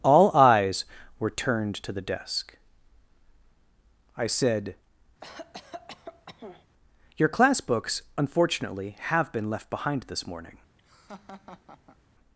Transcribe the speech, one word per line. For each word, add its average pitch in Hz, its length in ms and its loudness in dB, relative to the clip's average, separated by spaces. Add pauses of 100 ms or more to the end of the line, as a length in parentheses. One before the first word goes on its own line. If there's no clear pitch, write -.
All 160 320 6
eyes 110 500 6 (340)
were 107 100 -2
turned 107 540 -2
to - 80 -8
the 98 100 -6
desk. - 560 -8 (1600)
I 120 120 -2
said: 107 500 0 (2500)
"Your 156 140 2
class 254 320 2
books - 420 -4 (140)
unfortunately 107 840 -2
have 165 320 -4
been 107 180 -4
left 107 220 -8
behind 131 320 -4
this - 240 -12
morning. 82 300 -14 (1800)